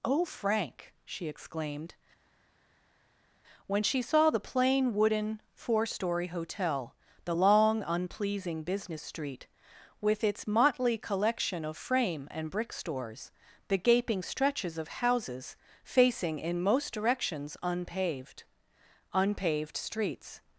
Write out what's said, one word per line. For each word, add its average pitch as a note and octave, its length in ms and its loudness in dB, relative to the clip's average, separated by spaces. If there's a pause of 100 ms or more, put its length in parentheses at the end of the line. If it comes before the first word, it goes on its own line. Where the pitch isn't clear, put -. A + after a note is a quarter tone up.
"Oh, D4 220 2
Frank!" - 680 -4 (100)
she - 220 -8
exclaimed, D3+ 640 -6 (1700)
when G3+ 160 0
she B3+ 200 0
saw D#4 280 4
the A#3+ 160 0
plain, C4 480 2
wooden, G#3+ 460 2 (140)
four A3 320 0
story F3 400 0
hotel, E3 680 -2 (300)
the F3 100 0
long, G#3+ 540 6
unpleasing F3+ 760 -2
business F#3 400 -4
street, C#3+ 420 -8 (560)
with G#3 220 2
its G#3 240 -2
motley A#3+ 500 2
collection G3 640 -2
of D#3 140 -6
frame F3+ 540 0
and D#3+ 180 -4
brick A3 220 -4
stores, B2+ 580 -6 (380)
the G3 100 0
gaping A#3 460 2
stretches C4+ 520 -2
of D#3+ 120 -4
houses, A#3+ 680 -2 (280)
facing A#3 560 4
in F3 220 -2
most A3 300 2
directions G#3 680 -2
unpaved F3 800 -4 (720)
unpaved F#3+ 640 0
streets. - 640 -6 (180)